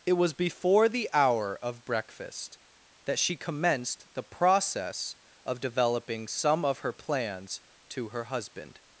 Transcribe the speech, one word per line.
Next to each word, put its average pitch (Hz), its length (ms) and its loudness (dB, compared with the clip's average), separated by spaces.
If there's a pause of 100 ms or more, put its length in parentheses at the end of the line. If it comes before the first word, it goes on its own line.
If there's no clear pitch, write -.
It 180 80 4
was 175 200 4
before 185 560 4
the 226 240 -4
hour 117 480 4
of 120 240 -8
breakfast - 720 -6 (480)
that 135 140 0
she - 180 0
commenced 147 760 -2
the 123 100 -6
process 175 920 0 (300)
of 123 140 -4
developing 120 680 0
some 156 380 0
of 135 140 0
her 123 140 -4
plans 104 680 -4 (280)
to 117 200 -6
her 117 160 -6
husband. 110 560 -8 (180)